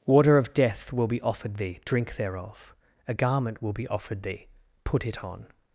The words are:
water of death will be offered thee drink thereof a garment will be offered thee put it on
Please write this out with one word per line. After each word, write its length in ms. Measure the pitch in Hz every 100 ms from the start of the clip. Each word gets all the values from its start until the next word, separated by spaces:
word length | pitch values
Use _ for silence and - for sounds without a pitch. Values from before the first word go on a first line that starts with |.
water 320 | - 139 147 147
of 160 | 120
death 380 | - 147 - -
will 160 | 123 113
be 140 | 120
offered 360 | 117 113 117 104
thee 220 | 95 87
drink 300 | - 123 117
thereof 580 | - 101 92 95 - - _ _ _ -
a 60 |
garment 500 | 110 127 135 117 107
will 120 | 110
be 140 | 101 123
offered 340 | 107 - 101
thee 240 | 98 92 - - _ _
put 220 | - 135 120
it 180 | -
on 220 | 92 92 113 _ _